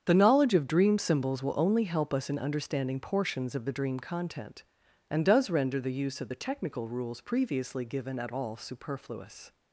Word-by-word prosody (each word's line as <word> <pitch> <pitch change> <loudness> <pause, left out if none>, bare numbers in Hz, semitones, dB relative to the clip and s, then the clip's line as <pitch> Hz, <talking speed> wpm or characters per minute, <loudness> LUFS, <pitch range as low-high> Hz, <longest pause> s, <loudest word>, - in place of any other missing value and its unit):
The 175 - +5
knowledge 235 +4 +7
of 160 -6 +4
dream 190 +9 +5
symbols 135 -8 0
will 135 - -1
only 205 +9 +3
help 160 -7 -2
us 135 0 -2
in 145 0 -2
understanding 140 -2 -2
portions 135 -8 -2
of 135 -5 -5
the 140 - -1
dream 135 -2 -3
content, 175 +4 -7 0.5
and 155 +2 +1
does 215 +4 +5
render 140 -4 +1
the 130 0 -3
use 135 0 -4
of - - -7
the 130 - -7
technical 175 - -5
rules 120 0 -6
previously 135 - -2
given 130 +1 -5
at 120 -1 -5
all 125 -3 -5
superfluous. 130 +3 -10
140 Hz, 185 wpm, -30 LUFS, 130-175 Hz, 0.5 s, knowledge